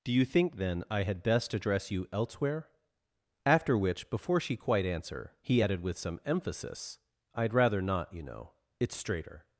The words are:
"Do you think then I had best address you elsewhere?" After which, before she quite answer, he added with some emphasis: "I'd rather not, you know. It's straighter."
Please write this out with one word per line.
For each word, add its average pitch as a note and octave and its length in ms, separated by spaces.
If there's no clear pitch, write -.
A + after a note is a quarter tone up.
"Do B2 80
you B2+ 140
think F3 300
then F2+ 340
I G#2 140
had F#2 200
best A2+ 300
address G2+ 380
you F#2 200
elsewhere?" C#3 580
After C#3+ 320
which, F#2+ 320
before F3 300
she - 160
quite G#2 300
answer, E2+ 580
he A#2+ 200
added G2 220
with F2 160
some E2+ 280
emphasis: - 720
"I'd A2+ 200
rather A#2 280
not, F#2 300
you E2 100
know. A1+ 300
It's - 160
straighter." - 500